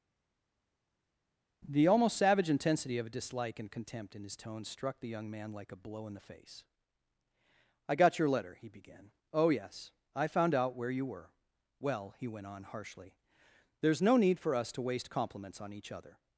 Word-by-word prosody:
The 145 +3 +4
almost 225 +2 +5
savage 195 -3 +5
intensity 140 -4 +1
of 115 -1 -5
dislike 120 -1 -6
and 105 -3 -11
contempt 110 -2 -11
in 100 - -13
his 100 +1 -10
tone 110 -2 -12
struck 135 +5 -7
the 125 - -10
young 110 -1 -9
man 110 0 -10
like 100 -2 -14
a 100 - -13
blow 110 +2 -12
in 105 - -11
the 100 - -14
face. - - -19 1.2
"I - - 0
got 175 -1 +6
your 155 - +4
letter," 110 -10 -1
he 115 - -18
began. 100 0 -22 0.2
"Oh, 155 +1 +4
yes, 115 - -3 0.2
I 150 +3 0
found 170 -1 +2
out 125 -1 +1
where 120 0 -4
you 130 +1 -3
were. 130 - -12 0.5
Well," 125 -8 -5
he 125 - -8
went 105 -3 -11
on, 100 -1 -13
harshly, 95 -3 -13 0.6
"there 155 +1 +4
is 155 - -1
no 245 +6 +7
need 185 -6 +5
for 160 - -1
us 120 -1 -2
to 130 - -6
waste 125 0 -4
compliments 100 0 -6
on 105 0 -11
each 105 -1 -13
other. - - -15
120 Hz, 190 wpm, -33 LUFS, 105-150 Hz, 1.2 s, no